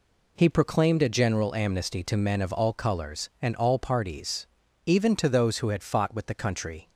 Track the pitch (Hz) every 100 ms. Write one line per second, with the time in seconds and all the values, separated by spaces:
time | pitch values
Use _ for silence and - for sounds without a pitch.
0 | _ _ _ - 170 - 147 - 160 165
1 | 131 110 120 110 104 110 104 92 - 95
2 | 87 107 101 101 92 - 110 - 117 90
3 | 76 76 - _ 123 113 117 127 - 123
4 | 95 71 - - - _ _ _ - 190
5 | 226 208 147 123 117 - 110 104 - 113
6 | 98 110 - 107 107 90 85 78 -